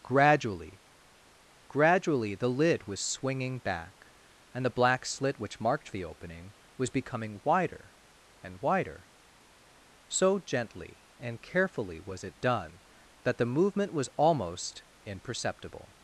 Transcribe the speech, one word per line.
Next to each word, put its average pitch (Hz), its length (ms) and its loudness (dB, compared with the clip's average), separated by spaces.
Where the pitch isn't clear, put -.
Gradually, 127 760 4
gradually 147 680 2
the 123 160 0
lid 135 360 2
was 101 140 -6
swinging 131 600 -4
back, - 480 -6
and 127 120 -4
the 123 60 4
black 123 340 4
slit - 320 -2
which - 220 -8
marked 120 320 0
the 95 120 -6
opening 85 500 -12
was 127 140 -2
becoming 110 540 -6
wider 170 500 0
and 92 220 -12
wider. 143 480 -2
So 190 320 2
gently - 720 -6
and 117 220 -8
carefully 117 580 -2
was 92 240 -10
it 92 180 -10
done 95 400 -2
that 123 140 0
the 123 80 2
movement 180 460 2
was 147 260 -2
almost 120 680 0
imperceptible. - 960 -8